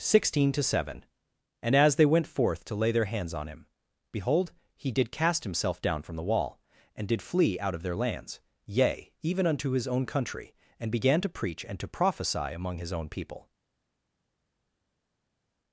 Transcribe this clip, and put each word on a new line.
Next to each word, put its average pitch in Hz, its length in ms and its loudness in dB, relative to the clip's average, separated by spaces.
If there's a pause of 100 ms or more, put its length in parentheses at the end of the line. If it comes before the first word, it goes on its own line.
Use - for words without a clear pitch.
Sixteen 143 500 4
to 143 100 0
seven 73 420 -2 (560)
And 117 140 2
as 147 200 6
they 156 120 6
went 160 180 4
forth 101 400 0
to 110 100 -4
lay 110 160 2
their 110 140 2
hands 92 300 -4
on 76 100 -4
him, 76 220 -12 (440)
behold, 139 400 0 (240)
he - 160 -4
did 120 200 0
cast 165 320 0
himself 92 360 -2
down 80 220 -2
from 82 140 -10
the 80 80 -4
wall, 90 360 -2 (360)
and 107 120 -6
did 107 140 0
flee 127 380 2
out 95 160 -2
of 85 80 -8
their 90 120 -2
lands, 95 460 -4 (240)
yea, 104 560 0
even 180 240 0
unto 143 280 0
his 127 140 0
own 127 200 0
country, - 480 -4 (240)
and 113 120 -2
began 123 300 4
to 185 80 -2
preach 90 340 -4
and - 160 -8
to 98 80 -4
prophesy 90 640 -2
among 87 280 -4
his 85 120 -6
own 82 180 -4
people. - 380 -8 (2250)